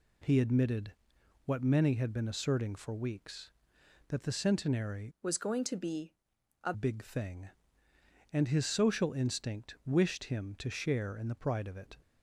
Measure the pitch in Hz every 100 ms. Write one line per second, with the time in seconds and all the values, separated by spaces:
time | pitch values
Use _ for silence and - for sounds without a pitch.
0 | _ _ - 135 120 123 127 113 104 -
1 | _ _ _ _ - 131 127 143 156 117
2 | 123 113 110 - - 127 110 101 - 110
3 | 123 104 - - - _ _ _ _ _
4 | _ 143 - - 196 196 160 120 107 101
5 | 107 - 180 175 202 240 247 202 175 160
6 | 160 _ _ _ _ _ - 107 123 110
7 | - 131 98 90 95 _ _ _ _ _
8 | _ _ _ 147 139 151 135 - 220 -
9 | 165 135 127 - 120 104 - - 131 147
10 | 185 - - 117 98 101 120 - - 127
11 | 101 107 113 117 143 110 98 95 - -
12 | _ _